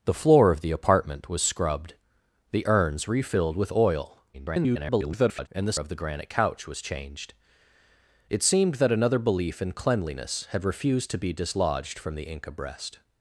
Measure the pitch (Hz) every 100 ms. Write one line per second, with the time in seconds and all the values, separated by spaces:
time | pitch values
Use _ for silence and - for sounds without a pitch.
0 | - 90 156 156 101 78 82 78 - 95
1 | - 71 - 85 - - 82 73 78 -
2 | _ _ _ _ _ 107 104 107 82 73
3 | - 123 131 101 82 82 101 110 110 76
4 | - - _ 67 71 165 143 120 76 104
5 | 73 110 120 - - 92 101 90 76 82
6 | 78 76 76 - 104 - - 71 - 69
7 | 69 71 - _ _ _ _ _ _ _
8 | _ _ _ 107 - 190 190 131 131 110
9 | 117 123 117 92 87 - 92 - - 117
10 | 80 67 57 - - 101 95 - 139 127
11 | - 92 92 82 85 98 85 69 69 -
12 | - 76 76 78 - 73 71 65 - -
13 | _ _